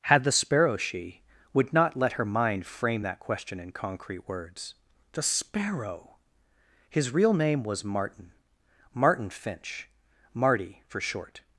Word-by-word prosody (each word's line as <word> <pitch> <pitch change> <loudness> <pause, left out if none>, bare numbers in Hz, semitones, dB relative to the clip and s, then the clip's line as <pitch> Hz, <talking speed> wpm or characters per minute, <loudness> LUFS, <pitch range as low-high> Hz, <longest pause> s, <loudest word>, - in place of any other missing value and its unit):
Had 145 -2 +7
the 140 - +3
Sparrow 145 +5 +5
She 85 -2 -5 0.3
would 135 +2 +3
not 165 0 +5
let 130 -1 +1
her 115 - -1
mind 105 -3 0
frame 115 -3 -2
that 95 -3 -5
question 90 - -6
in 90 +1 -13
concrete 95 0 -9
words. 90 -3 -9 0.4
The - - -4
Sparrow! 205 -4 -2 0.7
His 145 -5 0
real 215 +8 +5
name 150 -6 +2
was 105 -1 -4
Martin, 100 -2 -5 0.6
Martin - - +4
Finch - - -9 0.4
Marty, 120 -7 +1
for - - -6
short. - - -5
115 Hz, 140 wpm, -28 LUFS, 95-145 Hz, 0.7 s, Had